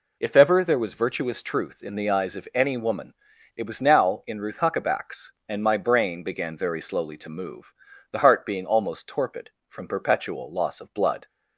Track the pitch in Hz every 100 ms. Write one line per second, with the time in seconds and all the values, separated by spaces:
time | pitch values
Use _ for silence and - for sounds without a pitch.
0 | _ _ - 139 143 180 175 139 107 -
1 | 120 - 127 113 - 135 78 - 107 104
2 | 104 98 95 98 - 127 139 123 113 95
3 | - _ _ _ _ - 113 - 135 147
4 | 92 104 - 107 104 - 165 - 98 71
5 | - - - _ - 104 107 107 92 120
6 | 101 87 87 92 85 80 90 82 - 92
7 | 78 78 - 80 87 60 - _ _ -
8 | _ 110 139 117 - 95 92 110 92 80
9 | - - 127 - - _ _ - 92 98
10 | - 104 - 76 64 87 78 - - -
11 | 92 - - _ _